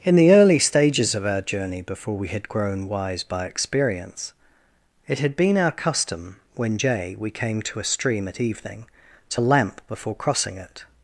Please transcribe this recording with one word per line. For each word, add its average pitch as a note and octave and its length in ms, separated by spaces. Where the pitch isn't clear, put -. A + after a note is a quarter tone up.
In F3+ 120
the E3+ 160
early G3+ 260
stages C#3 560
of G2+ 140
our G2 140
journey F#2+ 420
before G2 340
we G2 120
had. G#2+ 200
grown G2 400
wise F#2+ 340
by F2+ 240
experience, G2 840
it C3+ 120
had C#3+ 160
been G3 220
our E3+ 140
custom F2+ 640
when A2 240
J G2+ 420
we G#2+ 140
came A2 320
to - 160
a G#2 40
stream G#2+ 440
at F#2 120
evening A2 460
to - 120
lamp A#2+ 480
before - 300
crossing G#2 400
it. - 280